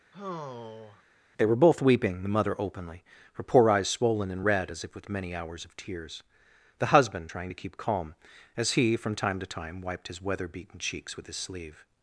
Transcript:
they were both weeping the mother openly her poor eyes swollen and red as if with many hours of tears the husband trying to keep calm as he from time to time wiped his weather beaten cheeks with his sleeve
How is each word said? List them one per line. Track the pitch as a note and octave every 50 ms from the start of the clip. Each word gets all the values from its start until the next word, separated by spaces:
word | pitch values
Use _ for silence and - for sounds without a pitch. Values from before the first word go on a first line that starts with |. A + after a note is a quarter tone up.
| _ _ _ F3+ G3+ F#3+ F3 D#3+ D3 C3+ B2 A#2+ A#2 A2 A2 A2 A2 G#2+ G#2 _ _ _ _ _ _ _ _
they | - A2+
were | G#2+ A#2
both | A#2+ D#3+ E3+ D3 -
weeping | C#3 C3 B2+ A#2 - G2 F2+ F2+
the | F#2 G2
mother | G2+ G#2+ G2+ G2+ F#2+ -
openly | G#2 F2+ - G2 F2 E2+ E2 F2+ _ _ - - - _ _
her | - -
poor | - - C3 A2+ A2
eyes | G#2 G2+ F#2+ -
swollen | - - B2 A#2 A2+ G#2 G2+ F#2
and | F#2 F#2 F#2+
red | G#2 G#2 F#2+ F2+ -
as | E2+ E2 -
if | - -
with | G2+ - -
many | G2+ G2 F#2 F2 F2
hours | E2+ E2+ E2 E2+ E2 -
of | E2+ _
tears | - - - F#2+ E2+ E2 D2+ - - - _ _ _ _ _ _ _ _ _ _ _
the | B2+
husband | - - D3 C3 G#2+ - F2+ D#2+
trying | - - F2+ F2+ F2+
to | F2
keep | - - F#2+ -
calm | - - - G#2+ F#2 E2 D#2 D#2 _ _ - - - - _ _
as | - A2+ -
he | - D3+ B2+ A2+ A2+
from | A2 - A2+ G#2+
time | - - G#2 F#2+ F#2+
to | F#2
time | - - F#2 E2 D#2+ F2 F#2+
wiped | F2+ F#2 F2+ - _
his | - F2+ F2+ F#2
weather | G2 F#2+ F2+ F#2
beaten | E2+ D#2+ F2+ E2+ _ - F2+
cheeks | - - - D#2 _ - -
with | - D#2+
his | E2 D#2+
sleeve | - - - F#2+ F2+ E2 D#2 D2 - - _ _ _